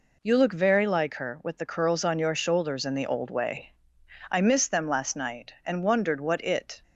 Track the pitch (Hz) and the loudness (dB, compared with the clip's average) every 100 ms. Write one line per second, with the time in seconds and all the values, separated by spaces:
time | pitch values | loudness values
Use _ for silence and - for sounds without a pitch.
0 | _ _ 208 247 262 170 190 196 208 175 | _ _ 2 4 4 4 4 4 4 2
1 | 151 - 127 127 170 165 165 - 165 170 | 0 -4 -8 -6 -8 -8 -8 0 2 2
2 | 175 160 160 156 - 170 156 135 139 135 | 0 0 0 0 0 0 0 -4 -4 -2
3 | 135 123 127 123 120 - - _ _ _ | -2 -4 -2 -2 -4 -6 -12 _ _ _
4 | _ - - 185 202 269 - 175 156 135 | _ -20 -4 2 4 2 2 -2 0 -2
5 | 135 147 127 120 - - - 180 185 233 | -2 -6 -8 -8 -18 -14 -6 -2 0 2
6 | 180 143 147 170 - 175 - - _ | 0 -2 -2 -2 -2 -4 -4 -20 _